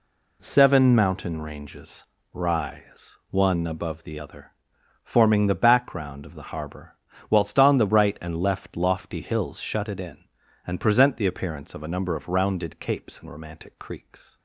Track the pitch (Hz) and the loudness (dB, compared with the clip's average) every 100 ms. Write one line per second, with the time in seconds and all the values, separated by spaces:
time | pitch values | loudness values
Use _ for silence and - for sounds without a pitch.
0 | _ _ _ _ - 147 139 135 131 120 | _ _ _ _ -2 4 6 6 6 6
1 | 98 90 90 80 78 73 71 76 71 - | 4 0 -6 -6 -8 -10 -12 -14 -16 -20
2 | _ _ _ 87 87 82 76 76 - - | _ _ _ -4 0 0 -4 -12 -20 -20
3 | - _ _ 95 95 87 82 80 85 80 | -20 _ _ 2 2 2 -2 -4 -6 -8
4 | - 76 73 73 - _ _ _ _ _ | -10 -10 -12 -16 -20 _ _ _ _ _
5 | - 120 110 104 101 92 117 123 - 87 | 0 4 4 4 2 4 4 4 0 -10
6 | 73 69 73 82 - 80 73 76 82 _ | -10 -12 -12 -14 -10 -8 -8 -12 -18 _
7 | _ - - 107 98 - 139 139 101 107 | _ -20 2 2 4 4 6 6 4 4
8 | 104 - 87 82 98 92 - 85 90 92 | 4 0 -6 -2 0 -2 -6 -2 0 0
9 | - 85 - 113 76 - - 107 104 95 | -4 -10 -4 -4 -4 -8 -6 -6 -6 -6
10 | 87 - _ _ _ _ - 92 113 104 | -8 -12 _ _ _ _ -8 0 2 4
11 | 139 - 101 - 90 76 73 78 78 90 | 4 4 -4 -2 -6 -6 -10 -10 -6 -4
12 | 92 80 - 92 98 92 82 - - 110 | -2 -4 -2 0 0 0 -6 -8 -6 -6
13 | - - 80 76 78 80 - _ - 85 | -8 -16 -14 -12 -12 -14 -18 _ -12 -12
14 | _ - - _ | _ -20 -20 _